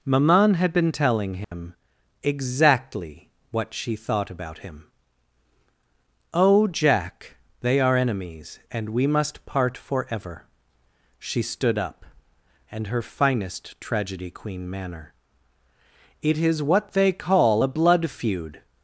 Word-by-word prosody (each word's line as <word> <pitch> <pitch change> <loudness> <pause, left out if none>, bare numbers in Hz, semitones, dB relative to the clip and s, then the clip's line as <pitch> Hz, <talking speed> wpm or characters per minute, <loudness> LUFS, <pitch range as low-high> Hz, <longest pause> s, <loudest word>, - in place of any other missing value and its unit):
Maman 165 +9 +5
had 180 -1 +1
been 165 -2 +3
telling 110 -11 0
him 85 -3 -11 0.5
exactly 130 - +1 0.2
what - - -3
she 115 - -4
thought 105 -2 -3
about 85 -3 -11
him. 75 -5 -15 1.5
Oh, 195 +5 +6
Jack, 155 -6 0 0.3
they 125 +3 +2
are 130 -1 +4
enemies 95 -11 -3
and 110 -2 -5
we 120 +4 +1
must 150 +1 -1
part 130 -2 -1
forever." 115 -10 -6 0.7
She - - -3
stood - - -1
up - - -5 0.7
and 110 0 -6
her 120 +2 -2
finest 115 -9 -2
tragedy 95 -4 -5
queen 90 -2 -10
manner. 90 -4 -10 1.1
"It 155 0 +1
is 165 -1 +1
what 195 +8 +1
they 195 0 +4
call 175 - +3
a - - +3
blood 165 +4 +3
feud!" 90 - -5
125 Hz, 120 wpm, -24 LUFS, 95-155 Hz, 1.5 s, Oh